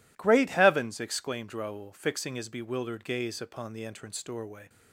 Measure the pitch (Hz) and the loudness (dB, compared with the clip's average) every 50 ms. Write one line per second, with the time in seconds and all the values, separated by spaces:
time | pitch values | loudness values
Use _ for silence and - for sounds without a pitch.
0 | _ _ _ - - 196 226 269 262 - - 170 185 196 156 151 120 113 104 - | _ _ _ 0 6 8 8 8 6 4 6 8 8 8 8 6 -2 -2 -6 -8
1 | 117 110 - - - 139 123 117 113 104 120 113 107 104 104 104 101 101 104 - | -6 -6 -6 -6 -4 -4 -6 -6 -6 -8 -8 -6 -6 -6 -8 -10 -12 -14 -16 -2
2 | - 156 143 - - 143 127 123 113 113 113 123 117 110 127 127 123 117 117 110 | -2 -2 -2 -2 -8 -6 -6 -6 -8 -8 -8 -10 -6 -4 -4 -4 -4 -4 -6 -8
3 | - - 123 123 123 117 107 - 117 - - 127 117 110 110 110 113 110 107 - | -6 -4 -4 -2 -2 -4 -4 -8 -10 -10 -10 -12 -10 -10 -8 -8 -10 -10 -10 -12
4 | - 107 - - - - 120 117 110 104 104 101 104 101 _ _ _ _ | -14 -12 -10 -10 -8 -8 -8 -8 -8 -10 -12 -16 -20 -20 _ _ _ _